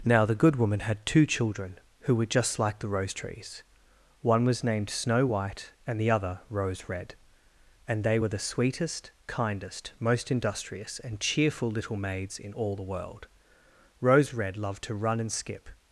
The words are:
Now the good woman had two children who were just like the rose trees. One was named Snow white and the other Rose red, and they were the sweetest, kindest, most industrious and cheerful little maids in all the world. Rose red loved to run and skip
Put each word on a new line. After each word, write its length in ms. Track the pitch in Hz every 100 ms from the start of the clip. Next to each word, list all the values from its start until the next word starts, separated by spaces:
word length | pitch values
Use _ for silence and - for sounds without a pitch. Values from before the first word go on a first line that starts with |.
Now 220 | 117 117
the 100 | 107
good 200 | 110 165
woman 260 | 135 110 104
had 240 | 113 104
two 220 | - 160 147
children 520 | - 113 104 92 92 _ _
who 140 | -
were 100 | 117
just 320 | 113 135 - -
like 220 | 107 107
the 80 | 110
rose 260 | 98 95
trees. 500 | - - - - - - _ _ _ _ _
One 240 | 120 113
was 180 | 120 120
named 260 | 120 107 101
Snow 380 | - 123 117 135
white 460 | 104 98 - - _
and 140 | - 110
the 100 | 113
other 320 | 110 95 90 -
Rose 400 | 104 95 92 -
red, 240 | 90 - - - _ _ _ - _ -
and 160 | 107
they 160 | 110 113
were 120 | 107
the 100 | 104
sweetest, 720 | - - 123 - 165 - - _ -
kindest, 680 | - 113 98 92 - - -
most 320 | 113 120 -
industrious 680 | 127 107 - - 98 104 -
and 180 | 120 107
cheerful 500 | - - 151 - 120
little 280 | 110 - 104
maids 420 | 98 95 95 -
in 140 | 101
all 240 | 104 107 98
the 80 |
world. 440 | 95 92 92 - - _ _ _ _ _ _ _
Rose 340 | 123 139 139
red 220 | 117 98 95
loved 280 | 104 98
to 100 | -
run 260 | 104 110 113
and 120 | 113
skip 380 | - - - - - _